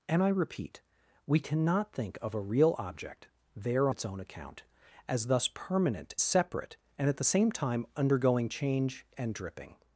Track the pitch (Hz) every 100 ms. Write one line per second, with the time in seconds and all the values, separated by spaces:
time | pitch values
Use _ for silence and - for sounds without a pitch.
0 | - 165 190 190 165 - 87 - _ _
1 | _ _ - 156 - 156 160 185 208 -
2 | 101 - 110 107 98 120 160 - 95 80
3 | 76 - - _ _ - 110 123 139 -
4 | 104 98 92 - 69 71 _ _ - -
5 | - 127 113 127 - - - 190 170 92
6 | - - - 185 180 - - - _ -
7 | 143 139 - 190 226 - 135 120 117 -
8 | 139 135 127 123 117 - 139 135 131 -
9 | _ - 120 104 90 - 69 - _